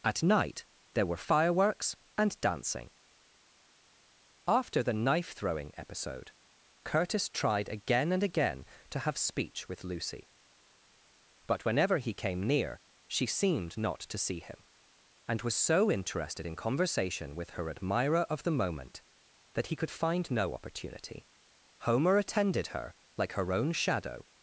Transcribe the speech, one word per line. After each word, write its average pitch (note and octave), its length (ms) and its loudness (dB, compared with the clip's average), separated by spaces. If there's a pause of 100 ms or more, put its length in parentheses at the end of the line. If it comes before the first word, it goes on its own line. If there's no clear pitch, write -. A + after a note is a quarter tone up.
At - 200 2
night E3 420 4 (280)
there G#2+ 120 4
were E2+ 240 -2
fireworks F3 640 4 (220)
and G#3+ 240 2
dancing. D2 480 -2 (1600)
After G#3 360 2
the A2+ 140 2
knife C#3 360 2
throwing D#2 440 -2
episode - 540 -8 (520)
Curtis F3 460 0
tried G#2 400 0
again B2 420 0
and F#3 120 2
again G#2 420 0 (240)
to C#3 100 -6
have D3 180 -2
speech - 520 -4
with F#2 140 -8
Lucy, - 440 -6 (1160)
but - 180 -2
whenever D3+ 360 2
he A#2 140 -2
came F#2+ 340 -2
near G2 320 0 (280)
she - 200 -2
seemed A#2+ 500 0
not G#2+ 220 0
to - 180 -8
see F2 220 -2
him, - 240 -14 (640)
and A#2 160 -2
was A#2+ 120 0
so F#3+ 360 4
interested E2+ 560 -2
in E2 100 -4
conversation G#2+ 800 -2
with E2+ 160 -6
her E2 180 -4
admirer B2 600 0
of D#3 140 -4
the D#3+ 140 0
moment E2 440 -2 (540)
that - 120 0
he E3 80 -2
could - 160 -4
find E3+ 400 -2
no G2+ 220 2
opportunity. - 720 -12 (520)
Homer D#3 380 4
attended G3 500 2
her - 280 -6 (220)
like G2 160 0
her F#2 180 0
own B2 220 2
shadow. G#2 560 -2 (140)